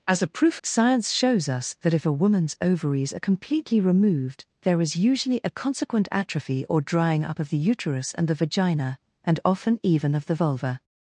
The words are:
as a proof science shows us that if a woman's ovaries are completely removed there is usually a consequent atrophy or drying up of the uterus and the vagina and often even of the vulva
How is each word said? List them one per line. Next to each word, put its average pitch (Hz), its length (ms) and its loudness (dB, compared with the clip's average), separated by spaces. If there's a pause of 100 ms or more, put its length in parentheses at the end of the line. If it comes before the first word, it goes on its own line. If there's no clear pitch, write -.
as 185 160 2
a 180 40 0
proof - 360 0
science 240 500 0
shows 233 340 2
us 127 360 -4
that 170 100 2
if 165 140 0
a 151 60 2
woman's 180 480 2
ovaries 143 520 0
are 180 80 -8
completely 226 580 0
removed 185 640 2 (180)
there 175 180 2
is 160 160 -2
usually 247 480 0
a 190 60 -2
consequent 247 600 -2
atrophy 143 580 -4
or 156 120 2
drying 165 420 0
up 156 160 -6
of 151 120 -6
the 156 60 0
uterus 147 580 -2
and 170 120 0
the 160 80 0
vagina 151 640 -2 (240)
and 160 220 2
often 220 380 0
even 147 340 2
of 147 80 -4
the 165 100 -2
vulva 135 480 -2 (240)